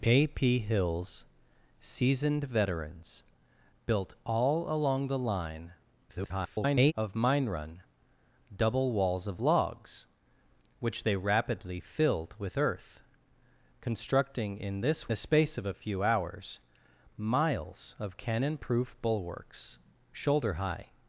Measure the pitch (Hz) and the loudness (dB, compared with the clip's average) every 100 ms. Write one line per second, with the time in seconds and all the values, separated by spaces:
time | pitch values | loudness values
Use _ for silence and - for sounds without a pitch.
0 | 113 127 151 - 127 123 107 110 90 82 | 6 6 4 2 2 2 2 2 2 0
1 | 92 - - _ _ _ _ _ - - | -4 -10 -14 _ _ _ _ _ -8 0
2 | 127 131 147 147 139 117 98 82 76 82 | 2 2 0 0 0 2 2 0 -4 -10
3 | - - - _ _ _ _ _ - 107 | -14 -14 -16 _ _ _ _ _ -2 0
4 | 95 - - 113 127 160 - 156 147 135 | -2 -10 -2 2 2 2 0 0 2 0
5 | 135 135 123 98 80 80 85 - _ _ | 0 0 0 0 -2 -6 -12 -18 _ _
6 | _ - 95 95 90 - 127 139 120 - | _ -8 -4 -4 -2 0 2 4 4 4
7 | 107 107 123 143 127 82 76 87 - _ | -2 0 2 2 0 -4 -6 -12 -20 _
8 | _ _ _ _ _ 98 110 127 131 107 | _ _ _ _ _ 0 2 2 2 2
9 | 92 92 101 87 131 165 85 - - - | 2 2 -4 -2 2 4 2 -4 -14 -14
10 | - _ _ _ _ _ _ _ 117 - | -14 _ _ _ _ _ _ _ -4 0
11 | 113 98 98 107 - 104 92 90 - - | 0 0 2 2 2 -6 -4 -8 -8 2
12 | 156 90 80 - 98 135 143 90 - - | 2 2 -4 -8 -6 0 0 -2 -10 -20
13 | - _ _ _ _ _ _ _ - 113 | -20 _ _ _ _ _ _ _ -6 -4
14 | - 135 139 - 104 101 98 98 120 160 | 2 0 0 -4 -6 -4 -4 -2 0 -2
15 | - 110 - 151 156 - 98 101 107 95 | -2 -2 4 4 4 -2 -6 -6 -4 0
16 | 104 110 85 85 - - _ _ _ _ | 2 2 -2 -8 -14 -14 _ _ _ _
17 | - - 107 127 160 104 90 - - - | -20 -6 0 2 2 0 -4 -12 -14 -8
18 | 104 - - 113 139 151 - 120 123 - | -8 -6 -2 0 0 -2 0 0 0 -4
19 | 113 107 87 - - - - - - _ | -2 0 -2 -10 -12 -12 -12 -14 -20 _
20 | _ - - 143 123 87 95 82 - _ | _ -4 0 2 0 -2 -2 -4 -10 _